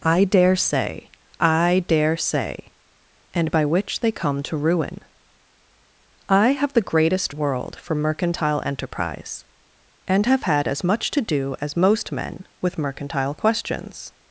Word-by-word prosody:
"I 165 +4 +4
dare 185 -1 +5
say; 185 - -1 0.3
I 170 +2 +3
dare 160 0 +3
say; 160 - -3 0.6
and 165 -2 0
by 155 -2 +3
which 180 +6 0
they 230 - +1
come 140 -8 -2
to 155 - -4
ruin. 160 +1 -1 1.2
I 200 +6 +5
have 285 0 -2
the 235 - +5
greatest 165 -2 +1
world 145 -4 -4
for 160 - -3
mercantile 155 0 0
enterprise, 140 - -6 0.6
and 195 +4 +2
have 265 0 +3
had 145 -4 +1
as 140 - -3
much 195 +6 +1
to 290 - +1
do 140 - -2
as 145 +1 -5
most 190 +5 +2
men 185 - -6 0.2
with 180 0 -2
mercantile 140 -1 -3
questions. 220 +8 -3
165 Hz, 145 wpm, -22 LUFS, 150-190 Hz, 1.2 s, dare